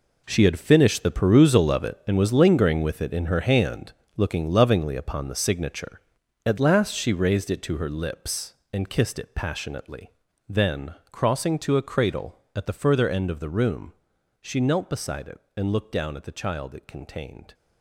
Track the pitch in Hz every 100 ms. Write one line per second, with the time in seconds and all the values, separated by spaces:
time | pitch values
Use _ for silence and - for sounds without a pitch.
0 | _ _ - - 98 82 - 156 127 -
1 | 90 - 92 120 156 120 78 67 53 -
2 | - 98 101 123 180 160 92 78 78 -
3 | 71 80 85 87 120 131 76 95 95 _
4 | _ - 101 90 80 95 123 101 76 65
5 | - 73 69 - - 87 76 - - -
6 | _ _ _ _ 117 104 139 196 208 -
7 | 123 87 92 98 - 113 - 78 78 76
8 | 82 - - - - _ _ 98 95 -
9 | 117 - - - 85 - - 69 - 71
10 | - _ _ _ - 104 101 71 69 -
11 | _ - 117 127 170 156 - 139 - -
12 | 107 76 - - _ - - - 143 139
13 | 113 95 92 78 80 92 120 65 50 _
14 | _ _ _ _ - 131 127 170 180 -
15 | - 71 64 - _ - 98 107 - 95
16 | 78 71 - - 101 80 67 71 - 73
17 | 71 - 67 - - _ _ _